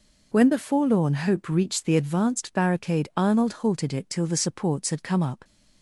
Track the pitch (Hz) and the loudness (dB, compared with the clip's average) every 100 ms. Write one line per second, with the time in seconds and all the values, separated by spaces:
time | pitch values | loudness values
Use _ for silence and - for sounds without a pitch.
0 | _ _ _ 214 254 277 - 277 285 208 | _ _ _ 4 6 4 -2 0 2 2
1 | 151 143 170 185 - 160 190 - - 160 | 2 0 0 -2 0 0 0 -4 0 0
2 | 143 170 226 247 - - 180 180 - 165 | 0 -2 -2 -4 -4 0 0 0 -2 -2
3 | 156 - 190 214 233 - 226 185 147 135 | -2 0 2 2 0 0 -2 -2 -4 -6
4 | - 175 165 170 175 - 180 143 - 151 | -6 -4 -2 -2 -4 -4 -2 -2 -4 -6
5 | - 185 147 127 - _ _ _ | -2 0 0 -4 -16 _ _ _